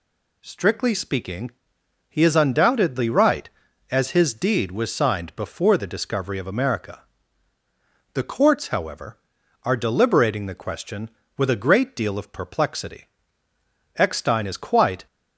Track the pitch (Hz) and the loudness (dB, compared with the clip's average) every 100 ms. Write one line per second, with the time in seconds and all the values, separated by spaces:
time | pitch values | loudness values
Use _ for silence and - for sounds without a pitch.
0 | _ _ _ _ - - 185 233 247 202 | _ _ _ _ -20 0 0 2 -2 -2
1 | - 135 - 87 123 _ _ _ _ _ | -4 -4 -4 -8 -8 _ _ _ _ _
2 | _ 151 165 151 143 123 196 262 175 123 | _ 0 2 4 2 4 2 2 -2 0
3 | 117 139 214 101 - _ _ _ _ 131 | 0 2 2 0 -8 _ _ _ _ -2
4 | 131 175 160 - 202 202 92 95 113 - | 2 2 2 0 -2 0 -2 -4 -6 0
5 | 143 92 85 - 104 - 185 180 98 95 | 0 0 -6 -8 -8 0 2 2 0 -6
6 | - 101 92 95 92 104 135 101 - - | -4 -6 -4 -6 -6 -2 -2 -2 -6 -20
7 | _ _ _ _ _ _ _ _ _ _ | _ _ _ _ _ _ _ _ _ _
8 | _ 135 - - 294 294 - 98 80 71 | _ -6 -6 4 4 4 -2 -4 -4 -12
9 | - - _ _ _ _ 127 127 113 131 | -14 -16 _ _ _ _ -2 0 0 2
10 | 240 175 113 104 98 90 - 85 - 104 | 4 4 4 0 -8 -8 -10 -10 -10 -10
11 | 113 _ _ - 131 110 123 208 262 - | -10 _ _ -2 0 0 4 4 2 -2
12 | 107 101 - - 90 - 151 - - - | -2 -2 -8 -10 -8 -2 -2 -4 -10 -12
13 | _ _ _ _ _ _ _ _ _ - | _ _ _ _ _ _ _ _ _ 0
14 | 190 - - 113 101 90 - 240 143 92 | 0 2 0 0 -2 -8 0 2 2 0
15 | - _ _ | -14 _ _